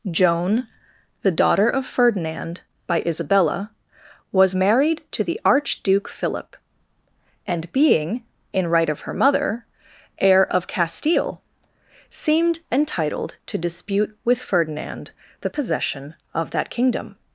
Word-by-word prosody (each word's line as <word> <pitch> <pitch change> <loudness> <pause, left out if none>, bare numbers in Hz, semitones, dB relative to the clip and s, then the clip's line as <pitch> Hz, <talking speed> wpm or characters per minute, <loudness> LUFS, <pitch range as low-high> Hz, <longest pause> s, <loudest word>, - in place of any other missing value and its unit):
Joan, 180 +7 +2 0.5
the 195 - +3
daughter 200 +5 +3
of 270 -1 -1
Ferdinand 180 -9 -1 0.3
by 170 -2 0
Isabella, 175 +4 +1 0.6
was 190 -1 +5
married 250 - +3
to - - 0
the 345 +5 -4
archduke 200 -8 +2
Philip, - - -5 0.9
and 170 -1 -4
being, 240 - +2 0.3
in 185 -2 0
right 165 -1 +2
of 150 - -3
her - - -7
mother, 240 -4 +1 0.5
heir 190 0 +5
of 180 -1 -1
Castile, 180 - +1 0.7
seemed 330 +2 +2
entitled 240 - -1
to - - -2
dispute 200 +5 0
with 245 0 +2
Ferdinand 155 -4 -3 0.3
the - - -2
possession 155 - -2 0.2
of 165 - -3
that - - -2
kingdom. 245 0 -1
190 Hz, 120 wpm, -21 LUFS, 170-245 Hz, 0.9 s, was